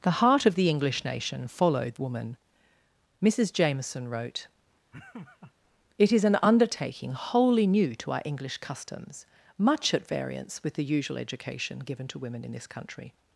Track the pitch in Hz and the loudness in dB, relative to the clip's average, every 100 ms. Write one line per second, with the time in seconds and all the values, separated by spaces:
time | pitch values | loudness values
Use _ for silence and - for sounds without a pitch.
0 | 185 160 240 277 226 180 180 147 139 123 | 0 4 4 6 4 4 2 2 0 -2
1 | 131 123 - 131 123 - 175 135 120 117 | -6 -6 -8 -8 -10 2 2 2 -2 -6
2 | 135 120 113 120 _ _ _ _ _ _ | -6 -6 -8 -12 _ _ _ _ _ _
3 | _ _ 208 220 202 - 160 135 - 135 | _ _ 2 4 0 2 2 0 -6 -8
4 | 123 117 120 - - _ _ _ _ 147 | -6 -6 -6 -10 -16 _ _ _ _ -20
5 | 740 240 - _ - _ _ _ _ - | -18 -18 -18 _ -20 _ _ _ _ 2
6 | 208 233 208 196 202 226 226 - 127 - | 4 6 4 4 6 6 4 0 -6 -6
7 | 127 127 - 240 247 233 202 202 156 110 | -10 -8 0 4 4 4 4 4 2 0
8 | - 135 - 143 135 - - 135 - - | -6 -4 -4 -6 -8 -10 -10 -10 -10 -12
9 | - - - _ _ - 214 302 - 160 | -12 -18 -20 _ _ 0 2 2 2 0
10 | - 139 131 131 131 - 156 - 143 151 | -2 -6 -4 -8 -10 -8 -6 -4 0 0
11 | 135 127 120 127 - 131 - 127 135 131 | -2 -6 -8 -10 -10 -8 -8 -8 -10 -10
12 | 131 135 127 120 117 120 - - - - | -10 -8 -8 -8 -10 -12 -12 -14 -12 -14
13 | - _ _ | -16 _ _